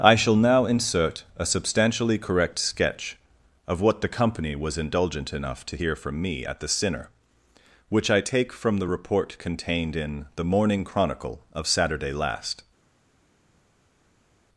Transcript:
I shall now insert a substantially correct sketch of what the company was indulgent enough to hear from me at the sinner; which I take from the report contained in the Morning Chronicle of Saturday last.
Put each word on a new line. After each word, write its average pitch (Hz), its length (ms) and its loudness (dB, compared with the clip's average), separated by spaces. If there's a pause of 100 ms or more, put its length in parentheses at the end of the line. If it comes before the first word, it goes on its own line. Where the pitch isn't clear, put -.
I 110 120 10
shall 110 200 4
now 120 300 6
insert 98 600 0 (120)
a 87 80 -2
substantially 110 720 0
correct 87 400 0
sketch - 640 -2 (480)
of 87 140 -2
what 107 200 4
the 101 60 0
company 95 480 -2
was 76 200 -4
indulgent 78 560 -2
enough 69 360 -8
to - 100 -10
hear 80 220 -2
from 73 260 -8
me 69 240 -6
at 65 140 -10
the 76 80 -10
sinner; 78 420 -4 (800)
which 107 220 0
I 101 100 6
take 127 320 -2
from 107 240 -2
the 95 100 0
report 92 520 -2
contained 82 580 -4
in 73 300 -6 (100)
the 82 80 -6
Morning 101 400 2
Chronicle 69 560 -4 (140)
of 80 120 -8
Saturday 78 460 0
last. 71 540 -6 (1900)